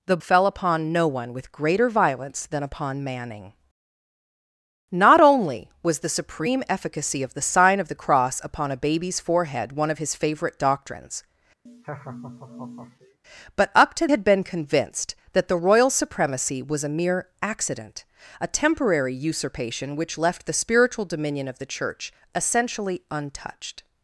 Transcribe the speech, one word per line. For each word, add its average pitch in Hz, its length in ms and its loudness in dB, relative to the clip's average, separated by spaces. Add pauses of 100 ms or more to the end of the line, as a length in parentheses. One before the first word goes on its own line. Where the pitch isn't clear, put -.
The 185 120 2
fell 185 280 6
upon 160 440 0
no 170 160 2
one 123 260 -4
with 127 200 -12
greater 185 360 2
violence 143 560 0
than 143 160 -4
upon 139 440 -6
Manning. 120 480 -10 (1400)
Not 220 300 8
only 226 500 4 (100)
was 165 200 0
the 165 80 -6
supreme 240 600 -4
efficacy 156 540 -4
of 131 120 -8
the 143 60 -8
sign 190 380 4
of 170 80 -4
the - 80 -8
cross 131 480 2
upon 147 300 -4
a 135 40 -4
baby's 165 440 -2
forehead 143 520 -2
one 151 180 -2
of 151 80 -4
his 151 180 -6
favourite 156 440 -4
doctrines, - 640 -4 (2250)
but - 180 2
up 254 220 6
to 330 120 0
had 262 160 2
been 196 220 4
convinced 147 720 -4 (180)
that 185 160 0
the 185 80 2
Royal 214 320 4
Supremacy 139 720 -2
was 143 220 -4
a 147 40 -4
mere 175 400 -2 (140)
accident 147 640 -8 (360)
a 170 60 -4
temporary 196 680 0
usurpation 135 840 -6
which 160 220 -6
left 165 300 -2
the 160 60 -6
spiritual 233 520 0
dominion 147 440 -4
of 123 100 -12
the 135 80 -10
Church - 460 -8 (200)
essentially 208 760 -2
untouched. - 720 -10 (200)